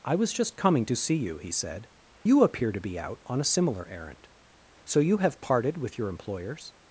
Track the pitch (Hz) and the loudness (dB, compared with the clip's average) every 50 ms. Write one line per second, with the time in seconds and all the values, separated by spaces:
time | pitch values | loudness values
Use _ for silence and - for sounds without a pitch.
0 | - 127 151 185 226 208 - - 233 - - - - 190 170 127 110 - 127 - | 0 0 0 0 0 0 0 -2 -2 -2 -2 2 4 4 6 4 4 2 -2 -2
1 | - - 160 160 123 90 80 76 - - - - - 85 78 95 113 - _ - | 0 0 0 0 0 -4 -6 -8 -8 -6 -6 -4 -4 -6 -8 -10 -12 -16 _ -20
2 | _ - - - - 214 269 285 240 - - - 123 110 98 98 92 101 87 85 | _ -20 -20 -4 2 4 6 8 6 6 4 0 -2 0 0 -2 -6 -6 -6 -6
3 | 78 80 - - - - 123 131 147 - - 180 180 160 110 92 85 - 98 85 | -6 -8 -10 -12 -8 -4 -2 -2 0 0 2 2 2 0 0 -4 -8 -10 -12 -12
4 | 80 76 67 - - - _ _ _ _ _ _ _ _ - - - - - 151 | -12 -14 -16 -18 -20 -20 _ _ _ _ _ _ _ _ -20 -20 -12 0 2 2
5 | 147 170 208 202 190 170 - - - - 131 120 113 139 165 175 127 110 - - | 4 4 2 2 2 0 0 -2 0 2 2 2 2 0 -2 -2 -8 -6 -6 -4
6 | 110 98 90 87 - - 98 90 87 101 151 - - - - _ _ _ | -6 -4 -6 -8 -8 -8 -8 -6 -6 -10 -10 -12 -14 -18 -20 _ _ _